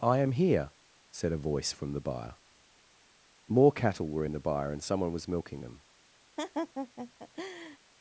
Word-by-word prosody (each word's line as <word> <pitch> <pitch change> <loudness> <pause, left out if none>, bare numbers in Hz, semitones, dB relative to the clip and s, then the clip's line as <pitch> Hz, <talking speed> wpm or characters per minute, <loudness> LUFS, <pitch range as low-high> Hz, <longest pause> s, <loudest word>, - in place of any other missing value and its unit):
"I 120 +2 +5
am 135 0 +3
here," 125 - +3 0.4
said 85 - -2
a 80 - -1
voice 75 -2 -1
from 70 -2 -7
the 70 - -4
byre. 60 -3 -6 1.1
More 130 +6 +9
cattle 105 - 0
were 75 0 -2
in 75 - -3
the 75 - -5
byre 70 +1 -1
and 75 0 -7
someone 95 -4 0
was 85 +1 -6
milking 85 -6 -5
them. - - -15
80 Hz, 150 wpm, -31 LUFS, 70-110 Hz, 1.1 s, More